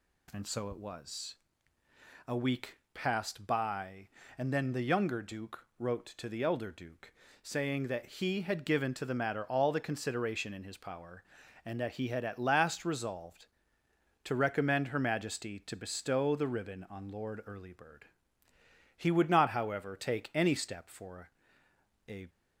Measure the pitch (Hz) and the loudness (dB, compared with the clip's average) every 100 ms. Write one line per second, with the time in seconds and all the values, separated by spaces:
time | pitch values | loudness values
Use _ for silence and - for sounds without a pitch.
0 | _ _ - 101 101 113 101 95 101 87 | _ _ -12 -8 -4 -4 -4 -6 -8 -10
1 | 69 - - - _ _ _ _ _ - | -10 -10 -10 -14 _ _ _ _ _ -20
2 | - - - 123 127 123 - - _ - | -20 -18 -6 0 2 0 -4 -16 _ -2
3 | 139 113 110 - 101 117 110 98 95 95 | 0 0 -2 -10 0 0 2 -2 -6 -12
4 | 98 - - - 131 139 131 127 123 185 | -20 -20 -20 -4 0 2 2 0 4 4
5 | 196 117 107 110 110 - - _ 120 117 | 4 0 -4 -8 -8 -12 -18 _ 0 0
6 | - - 117 113 143 156 107 85 82 80 | -4 -10 -6 0 0 0 -2 -10 -16 -16
7 | - _ - - - 147 139 139 131 123 | -20 _ -20 -18 -4 0 0 0 0 -2
8 | - - 185 190 180 185 147 151 135 127 | -4 -2 0 2 0 -2 2 4 4 0
9 | 131 123 113 107 104 131 143 151 156 147 | -2 0 0 0 0 4 4 4 -2 -2
10 | - 120 117 110 107 98 95 95 - 87 | 0 0 0 -2 -4 -6 -10 -10 -10 -10
11 | 85 90 _ - - - 113 117 120 - | -12 -18 _ -20 -20 -14 -6 -2 -2 -2
12 | 123 123 113 113 123 143 165 - 170 147 | -2 0 -2 0 4 6 4 2 -2 -2
13 | 113 92 85 - - _ _ _ _ _ | -2 -6 -10 -16 -20 _ _ _ _ _
14 | _ _ - 127 139 - 143 139 135 139 | _ _ -2 4 4 4 4 4 2 2
15 | 127 110 107 - 110 101 - 95 - - | 2 2 -2 -6 -8 -8 -8 -8 -6 -6
16 | - 131 143 147 143 120 98 95 92 98 | 0 2 4 2 2 0 -2 -10 -10 -10
17 | 98 104 110 107 104 101 92 87 80 73 | -8 -6 -6 -8 -10 -12 -12 -16 -18 -20
18 | - _ _ _ _ _ _ - _ _ | -20 _ _ _ _ _ _ -20 _ _
19 | 170 170 160 170 135 117 110 101 98 95 | 4 6 8 8 6 4 0 -2 -4 -6
20 | - 113 - 151 175 135 - 87 - - | 0 0 0 4 4 4 -2 -8 -12 -14
21 | 95 90 87 _ _ _ _ _ _ _ | -12 -12 -16 _ _ _ _ _ _ _
22 | - 101 90 _ _ _ | -12 -10 -10 _ _ _